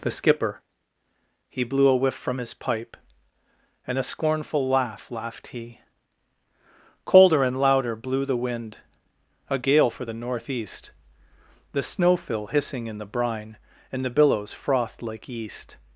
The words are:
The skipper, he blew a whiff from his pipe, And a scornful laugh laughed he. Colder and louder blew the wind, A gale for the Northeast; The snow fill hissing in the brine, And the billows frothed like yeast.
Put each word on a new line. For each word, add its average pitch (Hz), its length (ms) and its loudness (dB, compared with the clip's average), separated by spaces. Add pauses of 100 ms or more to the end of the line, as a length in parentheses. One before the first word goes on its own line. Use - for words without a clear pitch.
The - 100 -2
skipper, - 500 0 (840)
he - 160 -4
blew 135 240 4
a 131 80 6
whiff 131 200 0
from 131 240 -6
his 120 160 -8
pipe, 117 420 -4 (880)
And 127 140 -4
a 131 40 -2
scornful 156 640 -2
laugh 127 440 -2
laughed 113 360 -8
he. 117 320 -12 (1300)
Colder 175 380 8
and 127 160 0
louder 135 360 2
blew 131 300 -2
the 131 120 0
wind, 117 420 -6 (720)
A 135 100 -2
gale 135 340 4
for - 140 -10
the 113 100 -8
Northeast; 120 800 -8 (840)
The 143 80 0
snow 180 360 2
fill 107 300 -6
hissing 135 400 -2
in 107 120 -8
the 104 80 -8
brine, 110 500 -4 (340)
And 131 140 -4
the 127 60 -2
billows 123 420 4
frothed 127 480 -2
like 113 280 -8
yeast. - 480 -10 (180)